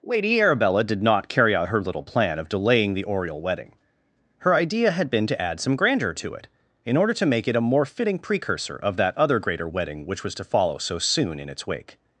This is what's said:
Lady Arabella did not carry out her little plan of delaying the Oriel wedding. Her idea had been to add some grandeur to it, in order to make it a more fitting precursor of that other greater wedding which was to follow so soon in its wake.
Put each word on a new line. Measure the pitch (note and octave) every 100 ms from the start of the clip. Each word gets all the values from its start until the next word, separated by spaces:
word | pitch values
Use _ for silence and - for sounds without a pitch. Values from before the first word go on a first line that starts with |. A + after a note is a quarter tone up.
Lady | - A#3 G#3 A#3
Arabella | G#3 C3 G2+ F#2+
did | G#2+ G#2
not | A2 G#2 -
carry | - A2+
out | F#2+ F2+
her | A2
little | F#2 D#2
plan | C#2+ B2 G2 D#2
of | D#2+
delaying | G2+ G2+ B2 G2+
the | F#2+
Oriel | G2 G2 F2 D2+
wedding. | F2 E2+ G#1 _ _ _ _ _ _ _
Her | F#3
idea | E3+ E3+ A3 A#3
had | E3+ D3
been | A2+ G#2+
to | B2
add | F2 E2
some | -
grandeur | C3+ G#3 C4 G#2+
to | D#2+ F2
it, | - - _ _ _
in | A2+ C#3
order | G#3+
to | A#3
make | F3 A#2 A#2
it |
a | A#2
more | A#2 C#3
fitting | C#3 - A3 F#3
precursor | - G#2 - D#2+ -
of | C#2 G2+ G2
that | F#2
other | A2 D3+ A#2+
greater | G2 D#2+ E2
wedding | F2+ D#2+ D2+ D2
which | G2
was | G2
to | -
follow | G2 A2+ F2+ C#2
so | - E2+
soon | - - G#2 D2
in | C#2+
its | C#2 -
wake. | D#2 - - _ _